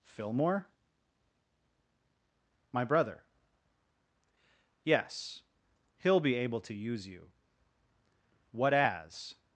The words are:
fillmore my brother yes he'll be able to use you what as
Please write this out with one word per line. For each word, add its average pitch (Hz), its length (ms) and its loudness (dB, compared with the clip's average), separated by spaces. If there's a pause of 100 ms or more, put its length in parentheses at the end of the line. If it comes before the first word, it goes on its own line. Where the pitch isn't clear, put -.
fillmore 147 640 -2 (2000)
my 123 120 0
brother 123 400 0 (1600)
yes - 580 0 (560)
he'll 190 220 4
be 139 160 2
able 120 260 -2
to - 120 -12
use 107 340 -6
you 87 220 -16 (1200)
what 131 220 2
as 98 600 0 (200)